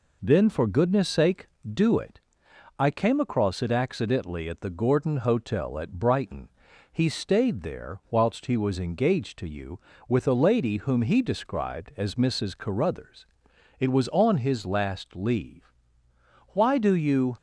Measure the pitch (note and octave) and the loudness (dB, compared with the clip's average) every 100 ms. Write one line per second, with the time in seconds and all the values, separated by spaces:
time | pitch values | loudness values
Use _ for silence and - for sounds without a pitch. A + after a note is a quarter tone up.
0 | _ _ G2+ D#3+ G#3+ - A2+ F#2+ E3+ G3+ | _ _ 2 4 4 2 0 2 2 2
1 | F3+ - D#3+ F#3 - _ A2 G#2+ A3 F#3+ | 2 2 0 0 -12 _ -10 0 2 2
2 | A1+ - _ _ _ - - - C#3+ - | -2 -18 _ _ _ -20 -20 0 0 2
3 | G3+ C#4+ C#4+ - G2+ - A#2 A#2+ B2+ - | 0 0 0 0 0 0 -2 0 -2 -4
4 | A2+ B2+ F2 F2 E2 E2+ G2+ F2 A#2 D3 | -2 0 -2 -6 -6 -6 -8 -2 0 2
5 | D#3 D3 B2 A#2 - G2+ B1+ D2 E2+ F2+ | 0 -2 0 0 0 -4 -4 -6 -8 -2
6 | A#2+ C3 B2 C#2 B1+ _ _ - _ - | 2 2 -2 -12 -16 _ _ -20 _ -2
7 | E3 - - G3 B3+ B2 D#2 B1+ A#1+ G2 | -2 -2 0 2 2 -2 -8 -10 -12 -14
8 | _ A2+ A2+ - - A#2+ G#2 F#2 F2 E2+ | _ 2 2 0 -2 0 0 -2 -4 -2
9 | C3+ A#2+ A2 - E2 D2 C2 A#2 _ - | 0 0 -4 -12 -10 -10 -12 -16 _ -20
10 | - B2 C#3 B2 E3 A#3+ A#2 G#2 - B2 | 0 0 2 2 4 2 0 -2 0 0
11 | A#2 A#3 A#3+ A2 - F2 C2 C#2 - - | 2 2 0 -6 -6 -6 -6 -8 -12 -6
12 | G2+ - B2+ - G2+ - - G2 E3+ - | -4 0 0 0 -6 -6 -6 -2 -2 -4
13 | - - _ _ _ _ _ _ C3 C3 | -14 -20 _ _ _ _ _ _ 0 2
14 | B2 E3 A3+ F3 B2+ B2+ G2 G2+ G2+ F#2+ | 2 2 4 2 0 -2 -2 -2 -2 -4
15 | - F2 G#2 A#2+ B1+ - _ _ _ _ | -10 -6 -2 -2 -4 -16 _ _ _ _
16 | _ _ _ _ _ F3+ A#3 C#4 G#3 F3+ | _ _ _ _ _ 0 2 2 2 2
17 | D3+ C3+ B2+ A#2+ | 2 2 2 -2